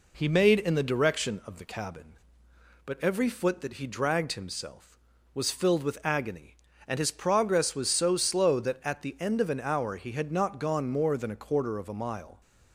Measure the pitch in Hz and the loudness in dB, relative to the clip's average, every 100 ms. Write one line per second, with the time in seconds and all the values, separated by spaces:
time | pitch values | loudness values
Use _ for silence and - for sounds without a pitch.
0 | _ - 151 170 208 214 190 156 131 123 | _ -2 2 6 8 6 4 2 2 4
1 | 151 156 - 101 - 87 90 - 98 85 | 4 2 -4 -4 -8 -14 -10 -8 -8 -10
2 | 78 - - _ _ - - - - 135 | -18 -20 -20 _ _ -20 -20 -18 -10 -2
3 | 180 196 247 - 180 180 135 120 135 110 | -2 2 -2 2 0 0 -8 -8 -8 -2
4 | 139 165 156 - 92 - 76 65 - _ | 2 2 0 -6 -8 -8 -10 -16 -20 _
5 | _ _ _ 131 127 - 185 170 143 - | _ _ _ -4 -4 0 2 2 0 -2
6 | 160 151 113 85 73 _ _ _ - 131 | -2 -2 -2 -10 -16 _ _ _ -6 -2
7 | 151 - 180 202 220 180 156 139 123 - | -2 -2 2 2 4 2 0 -2 -2 0
8 | 175 180 - 180 190 131 113 127 147 143 | 2 2 0 2 4 4 0 -4 -6 -6
9 | 139 - 185 226 190 135 127 151 117 95 | -8 -6 -2 0 0 -2 -2 -2 -2 -6
10 | 120 123 151 165 196 139 151 156 131 139 | -6 -6 -4 0 -2 -2 -2 -2 0 0
11 | 156 143 113 104 - 147 123 107 95 104 | 0 0 -4 -8 -2 0 0 -4 -6 -6
12 | 120 107 80 - _ _ _ | -6 -6 -10 -20 _ _ _